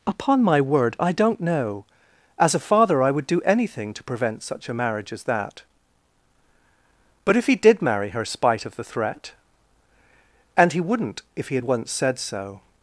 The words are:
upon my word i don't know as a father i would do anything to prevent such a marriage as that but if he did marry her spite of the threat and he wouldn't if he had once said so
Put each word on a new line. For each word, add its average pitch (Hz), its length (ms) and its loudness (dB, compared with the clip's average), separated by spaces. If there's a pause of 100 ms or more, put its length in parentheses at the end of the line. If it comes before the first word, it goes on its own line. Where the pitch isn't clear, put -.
upon 262 360 2
my 160 180 4
word 135 380 2
i 175 120 0
don't 214 280 0
know 131 460 -4 (540)
as 165 160 4
a 165 40 -2
father 190 440 4
i 135 80 4
would 143 160 -4
do 175 140 0
anything 190 520 0
to - 100 -14
prevent 113 400 -4
such - 240 -10
a 127 60 -8
marriage 113 400 -4
as 104 100 -12
that 107 400 -4 (1600)
but 196 140 2
if 240 100 0
he 269 80 4
did 214 260 6
marry 104 280 0
her 107 160 -6
spite 113 400 0
of 117 100 -12
the 117 80 -10
threat - 500 -6 (1200)
and 175 160 6
he 165 60 -2
wouldn't 180 420 -4 (140)
if - 140 -8
he 139 60 -4
had 123 100 -2
once 120 280 -2
said 131 280 -2
so 98 420 -10 (220)